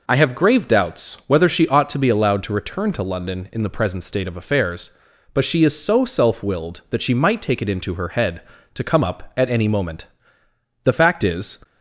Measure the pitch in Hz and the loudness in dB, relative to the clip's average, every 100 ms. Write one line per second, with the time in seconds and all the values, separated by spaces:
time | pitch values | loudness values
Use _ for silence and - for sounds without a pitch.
0 | - 127 147 123 190 254 156 107 85 - | 0 2 2 4 2 2 4 2 2 -4
1 | - - - 147 175 - 156 143 143 143 | -10 -10 0 4 4 2 2 4 2 0
2 | 131 107 104 101 - 104 - - 214 160 | 2 2 2 0 -2 -4 -4 -4 -4 -2
3 | 95 90 90 92 92 113 104 - 110 92 | -4 -4 -6 -6 -6 -4 -4 0 -2 -2
4 | - 101 92 87 - 143 95 87 - _ | -4 -4 -4 -8 -2 0 0 -4 -14 _
5 | _ _ _ - - 170 156 - - 226 | _ _ _ -2 0 2 2 2 2 2
6 | 254 - 120 - 101 90 82 85 _ 117 | 2 2 2 2 -4 -4 -6 -12 _ -4
7 | - 123 165 226 - 123 104 95 - 87 | 0 2 2 0 -4 -4 -2 -4 -4 -6
8 | 87 - 104 85 - - _ - - 160 | -6 -2 -4 -4 -18 -20 _ -10 0 0
9 | 90 - - - 127 117 107 104 87 80 | 0 -4 -8 -2 0 2 0 0 -4 -8
10 | - _ _ _ _ _ _ _ - 123 | -16 _ _ _ _ _ _ _ -2 4
11 | 165 175 98 85 - - _ _ | 2 4 -2 -2 -6 -10 _ _